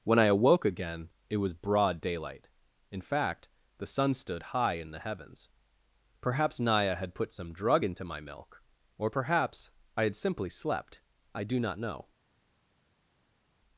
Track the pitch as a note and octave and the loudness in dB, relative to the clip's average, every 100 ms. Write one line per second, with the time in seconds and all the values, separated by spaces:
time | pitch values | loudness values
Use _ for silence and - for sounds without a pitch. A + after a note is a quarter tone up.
0 | - A2+ G#2+ G2+ B2+ F3 C3+ F2+ F2 E2 | 6 6 8 6 6 6 4 -2 -6 -6
1 | E2 _ _ G#2+ G2 E2+ G2 G#2 G2+ E2+ | -10 _ _ -2 -2 -2 0 4 4 2
2 | F#2 E2+ D2 C#2 _ _ _ _ _ G2 | -4 -4 -6 -12 _ _ _ _ _ -12
3 | - D3 A2 E2+ - _ _ _ G2 - | -2 -2 0 -4 -12 _ _ _ -4 0
4 | C#3 C3 - F2 - B2+ A#2 E2+ D#2 D#2 | 2 0 -4 -8 -4 -2 0 -2 -6 -8
5 | A2 G2+ D2+ - - _ _ _ _ _ | -8 -8 -10 -18 -20 _ _ _ _ _
6 | _ _ B2+ B2+ D3+ - A#2 G#2+ G2+ F2+ | _ _ -4 0 0 0 2 4 2 0
7 | F#2 - A2+ - E2+ E2 G#2+ D#3+ G#2+ F2 | -4 -4 -6 -4 -10 -2 2 4 2 -4
8 | F2+ D2+ D2 D2 - - _ _ _ - | -8 -8 -10 -14 -18 -20 _ _ _ -4
9 | A2 C3+ B2+ E3+ C3 - - _ _ - | -2 -2 0 0 0 -4 -18 _ _ 0
10 | A2 - G3 E3+ F2+ - D#3 F2+ - - | 0 2 -2 -2 -4 -4 -4 -4 -6 -20
11 | _ _ _ A2+ G#2+ B2+ A2 E2+ A2+ D2 | _ _ _ -8 -2 0 -2 -4 -6 -8
12 | - _ _ _ _ _ _ _ _ _ | -12 _ _ _ _ _ _ _ _ _
13 | _ _ _ _ _ _ _ | _ _ _ _ _ _ _